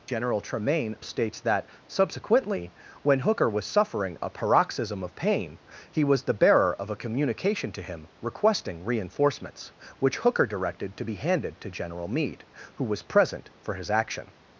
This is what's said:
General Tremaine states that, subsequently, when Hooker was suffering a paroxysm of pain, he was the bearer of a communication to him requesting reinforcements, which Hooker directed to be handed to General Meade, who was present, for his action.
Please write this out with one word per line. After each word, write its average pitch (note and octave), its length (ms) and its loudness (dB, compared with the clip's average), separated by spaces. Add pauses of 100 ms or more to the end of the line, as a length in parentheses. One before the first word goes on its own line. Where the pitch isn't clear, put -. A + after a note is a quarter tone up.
General A#2 340 0
Tremaine A#2 600 -2
states - 400 -4
that, G#2+ 280 0 (160)
subsequently, F#3+ 840 0 (300)
when C3+ 180 6
Hooker C#3+ 300 2
was G#2 160 -2
suffering G2+ 560 0
a G2 80 -4
paroxysm A2 760 0
of F2+ 100 -8
pain, A#2+ 460 -2 (320)
he D3+ 140 2
was C#3 180 4
the B2+ 80 0
bearer A2+ 480 6
of G2+ 100 -6
a G#2 60 -4
communication B2+ 800 -2
to G2 80 -8
him D#2+ 260 -10 (140)
requesting A2+ 600 -2
reinforcements, G#2+ 920 -2 (240)
which C3+ 220 0
Hooker A#3+ 260 2
directed F#2+ 500 -4
to G#2+ 100 -6
be G#2 120 -4
handed G#2 460 -2
to F#2+ 100 -10
General F2 360 -8
Meade, A2 380 -4 (300)
who C#3 80 -4
was G#2+ 180 -2
present, C3+ 480 2 (100)
for G2+ 140 -6
his F#2 160 -6
action. - 420 -2 (280)